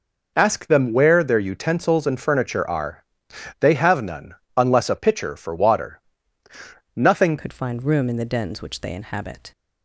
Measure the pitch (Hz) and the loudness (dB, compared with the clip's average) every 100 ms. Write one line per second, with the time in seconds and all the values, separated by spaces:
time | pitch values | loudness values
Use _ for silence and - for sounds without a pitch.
0 | _ _ _ - 208 - - 147 127 117 | _ _ _ 0 2 0 2 2 4 4
1 | 151 175 147 113 98 95 160 170 - 165 | 6 4 4 0 0 -4 -4 -2 0 0
2 | 147 127 - 139 117 101 - 82 73 - | 0 -4 0 0 0 -4 -4 -4 -6 -10
3 | _ _ _ - - - 139 143 170 165 | _ _ _ -20 -20 0 2 4 2 2
4 | 101 73 85 - _ - 127 123 - - | -2 -10 -14 -20 _ 0 4 2 2 0
5 | 110 214 76 71 - 85 104 107 57 - | 0 -2 -8 -8 -10 0 2 2 -4 -16
6 | _ _ _ _ _ - - - _ - | _ _ _ _ _ -20 -20 -20 _ 2
7 | 143 196 180 151 - - 127 120 135 151 | 2 4 0 0 -8 -10 -8 -6 -2 0
8 | 123 120 117 120 95 98 85 - 98 90 | -2 -4 -4 -4 -6 -10 -12 -10 -10 -10
9 | - 104 95 - - _ _ _ | -10 -10 -10 -16 -20 _ _ _